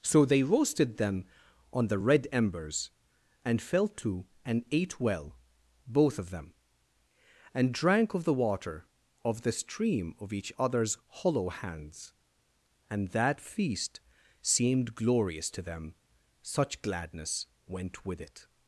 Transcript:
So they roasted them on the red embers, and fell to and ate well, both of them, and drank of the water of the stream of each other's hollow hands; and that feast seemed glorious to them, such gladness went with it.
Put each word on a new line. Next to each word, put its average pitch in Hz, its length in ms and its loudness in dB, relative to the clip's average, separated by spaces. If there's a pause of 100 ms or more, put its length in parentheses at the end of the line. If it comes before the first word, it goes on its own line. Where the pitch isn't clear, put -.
So 151 240 6
they 135 180 4
roasted 156 540 2
them 98 280 0 (460)
on 123 160 2
the 101 120 0
red 127 340 4
embers, 87 600 -2 (540)
and 117 160 2
fell 196 260 0
to 95 380 -4 (200)
and 117 260 -2
ate 180 300 -2
well, 87 340 -2 (520)
both 143 320 4
of 87 120 -10
them, 80 240 -12 (1000)
and 127 200 2
drank 202 420 4
of 170 100 -2
the 160 80 4
water 98 540 -2 (380)
of 117 180 0
the 117 100 0
stream 117 680 -2
of 101 140 -8
each 98 260 -6
other's 123 380 2 (120)
hollow 123 400 0
hands; 78 640 -10 (760)
and 101 200 -2
that 123 320 0
feast - 580 -4 (420)
seemed 123 540 2
glorious 110 560 0
to 92 120 -10
them, 82 320 -10 (460)
such - 400 -4
gladness 85 680 -6 (200)
went 92 380 -8
with 92 160 -6
it. - 260 -18 (220)